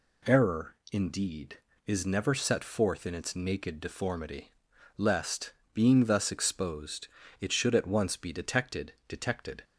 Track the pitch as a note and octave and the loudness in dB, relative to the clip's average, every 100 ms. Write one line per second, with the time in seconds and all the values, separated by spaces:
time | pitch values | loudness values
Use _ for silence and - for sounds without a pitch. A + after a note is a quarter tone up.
0 | _ _ - C3+ A2 D#2+ - _ - G#2 | _ _ 4 6 6 0 -8 _ -6 -2
1 | F2+ G2 G2 D#2 C#2 - _ _ - G2+ | -2 -2 -4 -6 -12 -18 _ _ -4 -2
2 | F2+ G2 C#3+ C3+ - A#2 - - G#2 E2 | 0 0 2 0 0 -2 -2 2 2 2
3 | F2+ E2+ - F2+ F2+ G2 F#2 D#2 F2 - | -6 -6 -6 -4 -2 -2 -4 -8 -10 -4
4 | F#2+ F2 D#2 C#2+ - _ _ _ - - | -4 -4 -6 -10 -14 _ _ _ -18 0
5 | G#2 F2+ - - - _ _ - A#2 C3 | 2 2 -2 -8 -8 _ _ 2 6 6
6 | A2+ G#2 - - - - F2+ D2+ D2+ - | 6 4 2 -2 -2 -2 -4 -4 -10 -12
7 | - - - - E2 - A#2+ A#2 F2+ G#2+ | -14 -20 -20 -10 -4 0 4 2 2 0
8 | F#2+ - F2 F2+ - B2+ - D#2+ C#2 _ | 0 -2 -6 -6 -2 -2 -2 -8 -8 _
9 | _ - - - - - - | _ -6 -4 -4 -8 -12 -16